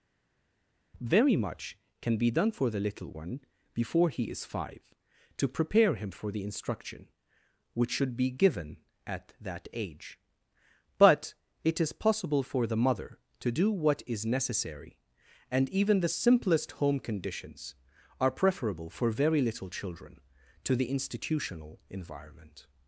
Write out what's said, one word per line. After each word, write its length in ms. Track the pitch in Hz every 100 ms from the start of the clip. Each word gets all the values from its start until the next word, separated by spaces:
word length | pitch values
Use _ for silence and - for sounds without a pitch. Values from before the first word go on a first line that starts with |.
| _ _ _ _ _ _ _ _ _ -
Very 360 | 117 180 285 165
much 420 | 95 - - - _ _
can 160 | 120 113
be 140 | 120
done 200 | 143 220
for 180 | - 127
the 100 | 107
little 320 | 104 - 90
one 300 | 78 80 135 _ _ _
before 360 | - 117 170 170
he 140 | -
is 220 | 104 - -
five 480 | 95 80 - _ _ _ _ _ -
to 120 | 135
prepare 460 | - 156 214 214 104
him 160 | 101
for 200 | - 107
the 120 | 101
instruction 640 | 101 - - 117 - - - _ _ _ _ _ _
which 180 | 117 120
should 240 | - 135 120
be 140 | 127
given 480 | 127 190 107 78 85 _ _ -
at 280 | 92 - _
that 260 | 101 87 -
age, 440 | 120 98 76 - - _ _ _ _ _ _ _ _
but 360 | 196 151 - - _ _
it 180 | 160 156
is 100 | 160
possible 500 | - 220 214 151 143
for 280 | 127 131 113
the 100 | 110
mother 400 | 127 120 69 - _ _
to 120 | 123
do 200 | 120 208
what 320 | 196 151 143 -
is 200 | 110 110
necessary, 760 | 131 - 117 85 76 73 _ _ _ _ _ _
and 180 | 131 135
even 320 | 190 202 202
the 60 | 170
simplest 680 | - 240 247 202 156 -
home 260 | - 143 139
conditions 760 | - 104 95 - 80 76 - - _ _ _ _
are 100 | 131
preferable 580 | 131 190 180 113 82 82
for 200 | - 117
very 320 | 110 151 160
little 280 | 120 - 92
children 520 | - 98 82 - - _ _ _ _
to 120 | - 123
the 100 | 131
institutional 960 | 135 - - - 156 - 82 76 - _
environment. 800 | 98 85 73 76 73 76 - - _